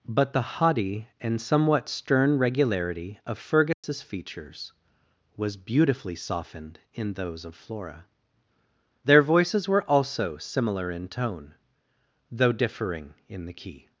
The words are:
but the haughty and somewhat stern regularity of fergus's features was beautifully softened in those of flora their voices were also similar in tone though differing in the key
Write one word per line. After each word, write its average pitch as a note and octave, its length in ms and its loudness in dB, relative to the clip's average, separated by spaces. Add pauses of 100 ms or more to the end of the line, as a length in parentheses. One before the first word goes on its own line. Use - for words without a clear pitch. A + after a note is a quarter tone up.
but C3 260 2
the C3 80 2
haughty A2 680 0 (120)
and A2+ 180 -2
somewhat D3+ 480 4
stern C#3 520 2
regularity G#2 840 0
of A2+ 120 -6
fergus's D#3 640 0
features - 720 -12 (640)
was G#2 200 -2
beautifully A2+ 580 2
softened E2 640 -8 (140)
in G#2 200 -4
those F2 320 -8
of E2 100 -14
flora F2 500 -12 (1000)
their D3 160 8
voices E3+ 480 2
were G3 140 2
also A#2 540 0
similar G2 540 -2
in F2 160 -6
tone F2 460 -6 (800)
though B2 200 2
differing F#2 640 -4 (160)
in F#2 160 -8
the E2+ 80 -10
key - 360 -16 (100)